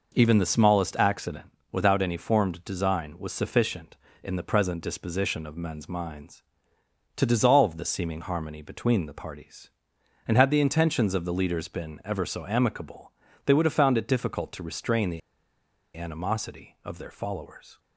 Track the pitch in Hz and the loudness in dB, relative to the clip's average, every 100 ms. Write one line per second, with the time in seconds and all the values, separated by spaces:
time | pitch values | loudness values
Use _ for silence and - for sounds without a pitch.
0 | _ - 117 110 92 - 107 101 92 - | _ 2 6 6 4 4 6 6 2 2
1 | 104 101 - 76 - _ _ 98 98 98 | 2 2 -6 -8 -14 _ _ 2 2 4
2 | 92 85 - 110 98 85 - 92 95 92 | 0 -2 2 2 2 -2 -8 -2 0 0
3 | 76 85 95 - - 127 113 90 80 - | -4 -10 -10 -6 0 0 0 -6 -14 -20
4 | _ _ - 92 - 107 92 85 82 - | _ _ -6 -6 0 0 0 -2 -6 -6
5 | 87 87 98 80 78 80 85 78 76 90 | -6 -4 -2 -4 -8 -8 -8 -8 -8 -6
6 | 85 76 71 - _ _ _ _ _ _ | -6 -10 -16 -20 _ _ _ _ _ _
7 | _ - 117 117 123 143 104 80 76 - | _ -2 0 4 4 4 4 -2 -6 -4
8 | 85 80 82 85 78 76 76 76 120 113 | -4 -6 -6 -6 -6 -10 -14 -4 0 0
9 | 76 - 85 73 - - - _ _ _ | 0 -8 -12 -12 -16 -20 -20 _ _ _
10 | _ _ - 113 135 147 143 156 160 - | _ _ 0 4 6 6 2 2 2 2
11 | 104 92 85 90 92 85 78 90 80 76 | 0 0 -2 0 0 -2 -4 -8 -8 -12
12 | - 98 85 87 80 113 123 - 78 - | -6 -4 -4 -6 -2 2 2 -2 -14 -14
13 | - _ _ _ - 143 160 - 139 120 | -20 _ _ _ 2 2 2 4 4 4
14 | 104 127 113 - 80 - 82 - - 117 | 2 -2 0 -4 -6 -8 -8 -6 -2 0
15 | 98 82 _ _ _ _ _ _ _ 82 | 0 -4 _ _ _ _ _ _ _ -10
16 | 85 80 90 107 - 80 87 _ 98 87 | -8 -4 -2 -2 -4 -14 -20 _ -14 -12
17 | - - 104 92 73 - - - _ | -14 -10 -8 -8 -10 -18 -20 -20 _